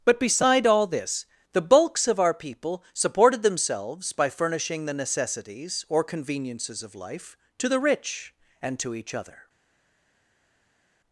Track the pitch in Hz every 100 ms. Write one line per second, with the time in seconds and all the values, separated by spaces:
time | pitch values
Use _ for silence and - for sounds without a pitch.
0 | - 240 247 - 254 262 240 214 208 147
1 | 95 - - _ _ 185 170 277 330 -
2 | 247 190 175 160 151 117 156 180 _ -
3 | 175 - 240 254 214 175 - 110 104 165
4 | 180 - 139 - 165 165 - 160 151 143
5 | 131 - 123 120 104 104 170 - - 156
6 | 160 165 135 143 131 117 - 113 110 101
7 | 92 156 - - _ - 247 262 294 262
8 | - - - _ _ _ 131 127 127 113
9 | 107 123 95 - - _ _ _ _ _
10 | _ _ _ _ _ _ _ _ _ _
11 | _